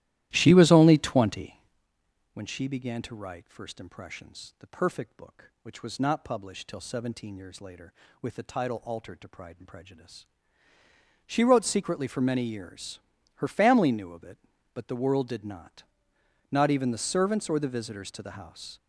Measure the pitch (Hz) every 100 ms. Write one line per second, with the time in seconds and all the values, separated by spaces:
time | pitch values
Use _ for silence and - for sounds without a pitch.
0 | _ _ _ - 151 180 165 165 160 156
1 | - 135 110 - - - _ _ _ _
2 | _ _ _ - 104 - 135 135 123 117
3 | 107 110 95 87 _ - 98 - 90 -
4 | 87 - - - - _ - - 180 -
5 | 120 _ - _ - _ 113 - 117 -
6 | 139 156 - 110 98 87 - - - 123
7 | 117 113 107 95 92 - 98 90 85 _
8 | _ _ 120 - - 135 123 113 - 113
9 | - 87 107 - 87 85 92 90 92 87
10 | - - - _ _ _ _ _ _ _
11 | _ _ _ - 240 247 - 202 - 170
12 | 131 - 131 127 120 107 87 - - -
13 | _ _ _ _ 143 - 220 254 156 110
14 | 90 85 82 - _ _ _ - - 123
15 | 131 139 123 117 104 92 76 - _ _
16 | _ _ _ _ _ 143 147 139 131 113
17 | - 185 190 214 - 151 143 123 110 101
18 | 95 - 98 98 85 - - -